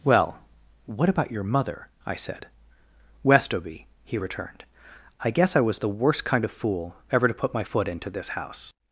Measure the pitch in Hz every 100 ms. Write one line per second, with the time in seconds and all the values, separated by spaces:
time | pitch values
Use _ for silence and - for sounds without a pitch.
0 | 143 113 82 - - _ _ _ - 107
1 | 175 185 - 107 98 135 - - - _
2 | - 92 - - - _ - _ _ _
3 | - - 131 139 - 98 85 82 - _
4 | - 110 95 - 85 - - _ - -
5 | - _ 117 113 185 151 113 101 107 101
6 | 135 - - 127 110 - 113 92 85 -
7 | _ 127 120 107 127 117 - 113 95 87
8 | 98 95 - - 73 - - - _